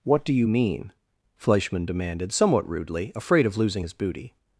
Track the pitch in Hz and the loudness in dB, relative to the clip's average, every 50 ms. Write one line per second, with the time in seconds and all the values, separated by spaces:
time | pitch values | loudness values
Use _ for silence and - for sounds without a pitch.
0 | _ - 143 151 - - 139 127 117 110 110 123 123 104 78 58 - 101 _ _ | _ 2 2 2 2 0 2 2 2 2 2 2 2 0 -2 -4 -8 -14 _ _
1 | _ _ _ _ _ _ _ _ - 117 104 101 - - - 90 87 85 87 90 | _ _ _ _ _ _ _ _ 2 2 4 4 2 0 -4 -4 -2 -2 -2 -4
2 | 90 87 85 85 90 92 - - 214 202 147 101 - - 85 82 82 80 82 82 | -4 -4 -4 -6 -6 -6 0 2 4 4 4 2 2 -2 -6 -6 -6 -4 -6 -6
3 | 95 160 - 110 - - 175 165 127 107 98 110 110 107 95 101 87 85 - - | -6 -6 -8 -12 -2 2 2 4 4 2 2 0 0 0 0 -4 -6 -8 -6 -4
4 | 104 92 82 71 - 127 _ _ _ _ _ | -4 -4 -4 -6 -12 -16 _ _ _ _ _